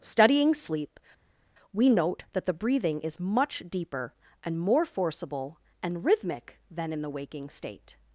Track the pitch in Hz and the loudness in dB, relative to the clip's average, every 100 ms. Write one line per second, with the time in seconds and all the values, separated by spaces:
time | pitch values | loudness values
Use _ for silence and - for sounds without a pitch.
0 | - - 220 285 294 302 - 156 147 - | 0 6 6 6 4 2 -2 -4 -6 -14
1 | _ _ _ _ _ _ _ 190 262 208 | _ _ _ _ _ _ _ 2 6 6
2 | 160 - - 185 185 170 226 269 185 151 | 2 -2 -6 -4 -4 -2 0 0 0 -2
3 | 156 - 180 220 285 - 175 185 170 135 | -4 -6 -2 0 0 -4 -6 -6 -4 -6
4 | 120 _ _ _ 170 165 180 269 339 - | -6 _ _ _ -6 -2 2 2 2 -2
5 | 175 - 151 143 135 160 _ _ 175 175 | -2 -2 -6 -6 -8 -12 _ _ -6 -2
6 | 226 415 185 131 - - _ 160 160 156 | 2 2 0 -6 -10 -20 _ -8 -6 -4
7 | 151 139 143 147 135 - 131 95 - - | -4 -6 -8 -10 -8 -8 -8 -12 -18 -20
8 | _ | _